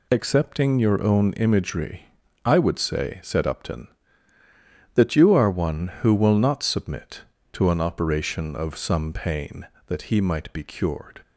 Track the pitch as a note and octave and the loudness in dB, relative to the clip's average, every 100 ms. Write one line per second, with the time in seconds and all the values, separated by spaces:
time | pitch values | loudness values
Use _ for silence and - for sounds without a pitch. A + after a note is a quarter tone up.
0 | _ B2 - C#3 - - C#3 C3 A2 G2+ | _ -2 2 0 0 -2 0 2 2 2
1 | G#2 G2+ G2+ - A2+ G#2 F#2 E2+ C#2+ - | 4 4 2 2 2 2 0 -6 -6 -10
2 | - _ _ _ A#2+ D#3 A2+ - - - | -20 _ _ _ 2 2 2 0 -4 -4
3 | C#2 - - E2+ C#2+ C2 - A#1+ - _ | -6 -8 -4 -2 -2 -6 -10 -12 -14 _
4 | _ _ _ _ _ _ _ _ _ - | _ _ _ _ _ _ _ _ _ 2
5 | A#2+ D3+ F#3 F3+ G#2 F2+ E2 D#2 F2+ - | 4 6 6 6 2 2 -2 -2 -6 -2
6 | A#2 G#2 G#2+ G#2 B2+ E3 - - - C2 | 2 4 4 4 2 -2 -4 -6 -6 -10
7 | - - - _ _ - F#2 E2+ E2 - | -10 -20 -20 _ _ 0 0 2 -2 -2
8 | D#2+ D2+ - - D#2 C2+ D#2+ - - E2 | -2 0 -2 -6 -6 -6 -8 -8 -2 -2
9 | D#2 - F2+ D2+ C#2+ - - _ _ - | -2 -6 -4 -6 -8 -14 -18 _ _ -8
10 | - G#2+ F#2+ D#2+ - D#2+ - - F2 C#2+ | -2 0 0 -2 -6 -12 -12 -4 -4 -4
11 | - - _ | -12 -20 _